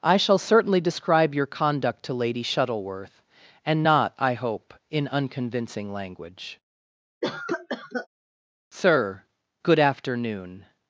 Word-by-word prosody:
I 175 +4 +6
shall 200 0 +5
certainly 200 -3 +4
describe 160 -3 +2
your 140 -1 +1
conduct 140 -4 -1
to 140 - -6
Lady 120 -1 -2
Shuttleworth, 100 -7 -3 0.4
and 155 +1 +1
not, 155 -4 +4
I 130 -2 +2
hope, 115 -4 -6 0.2
in 150 -2 -2
unconvincing 125 -6 -5
language. 95 -2 -11 2.1
Sir, - - +2 0.4
good 165 -2 +5
afternoon." 115 -9 -1
130 Hz, 105 wpm, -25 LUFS, 110-155 Hz, 2.1 s, I